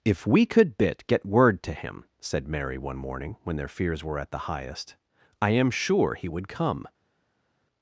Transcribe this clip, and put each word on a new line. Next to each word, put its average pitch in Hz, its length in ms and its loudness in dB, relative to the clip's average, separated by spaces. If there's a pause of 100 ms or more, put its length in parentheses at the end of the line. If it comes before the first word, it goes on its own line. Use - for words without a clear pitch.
If 104 200 2
we 175 220 6
could 190 320 4
bit - 260 0
get - 220 0
word 107 340 4
to - 120 -8
him," - 320 -12 (140)
said 71 280 -4
Mary 69 320 -4
one 67 180 -8
morning, 67 460 -8
when 82 140 -4
their 69 100 -6
fears 82 360 -4
were 76 140 -6
at 71 140 -8
the - 180 -8
highest," 67 460 -10 (460)
I 104 100 2
am 127 180 4
sure 123 460 2
he - 120 -8
would 87 220 -6
come." 120 400 -4 (920)